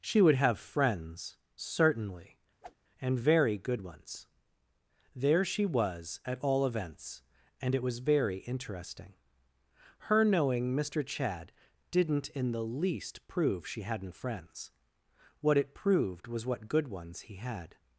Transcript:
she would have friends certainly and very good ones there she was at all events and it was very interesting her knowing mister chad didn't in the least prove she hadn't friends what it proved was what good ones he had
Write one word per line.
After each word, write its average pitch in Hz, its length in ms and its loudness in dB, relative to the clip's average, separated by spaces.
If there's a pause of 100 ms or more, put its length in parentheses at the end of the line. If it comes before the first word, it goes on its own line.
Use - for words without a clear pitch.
she - 160 2
would 165 160 10
have 127 220 4
friends 87 800 -2 (180)
certainly 110 840 0 (600)
and 131 200 0
very 127 400 4
good 113 240 -4
ones 85 480 -14 (880)
there 147 300 2
she 202 220 0
was 98 580 -2
at 127 160 -6
all 135 240 2
events 104 580 -6 (380)
and 131 140 0
it 131 80 0
was 123 160 -2
very 127 400 2
interesting 95 760 -8 (920)
her 220 200 4
knowing 131 520 2
mister 147 260 -2
chad 95 500 -6 (380)
didn't 156 380 0
in 127 240 -2
the 113 120 -2
least 135 640 -4
prove 117 400 0
she - 160 -8
hadn't 95 320 -6
friends - 560 -8 (680)
what 147 180 4
it 139 160 0
proved 120 540 0
was 117 180 -4
what 117 220 -4
good 151 180 2
ones 85 360 -10
he - 120 -16
had 98 400 -8 (240)